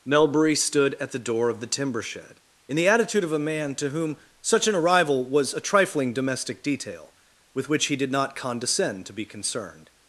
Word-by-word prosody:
Melbury 150 +2 +4
stood 145 -1 +3
at 135 -1 -6
the 135 - -6
door 120 0 -1
of 115 -2 -4
the 120 - -9
timber 125 -1 -2
shed - - -11 0.3
in 135 - -6
the 170 +4 +3
attitude 215 -1 +4
of 160 -2 -3
a 155 - +1
man 150 -2 -3
to 145 +2 -3
whom 155 -1 -4 0.2
such 225 -1 +3
an 215 - +3
arrival 170 -6 +4
was 135 +1 +1
a - - -6
trifling 165 -10 +2
domestic 130 0 -4
detail 140 -3 -6 0.4
with 135 +1 -5
which 150 0 +2
he 145 -2 -1
did 140 -1 -2
not 135 0 -1
condescend 120 -6 -2
to - - -14
be 110 -2 -8
concerned. 95 -6 -7
140 Hz, 200 wpm, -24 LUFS, 125-155 Hz, 0.4 s, Melbury